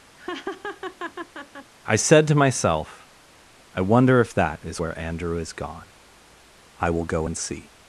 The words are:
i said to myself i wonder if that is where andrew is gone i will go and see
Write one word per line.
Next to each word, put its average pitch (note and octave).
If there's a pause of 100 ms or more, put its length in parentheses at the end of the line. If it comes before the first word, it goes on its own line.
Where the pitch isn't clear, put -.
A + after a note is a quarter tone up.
(1900)
i A2
said D#3
to D3
myself A#2+ (680)
i -
wonder B2
if A2+
that D#2+
is E2
where E2
andrew E2
is D#2+
gone D#2+ (840)
i E2+
will E2+
go E2
and E2
see - (160)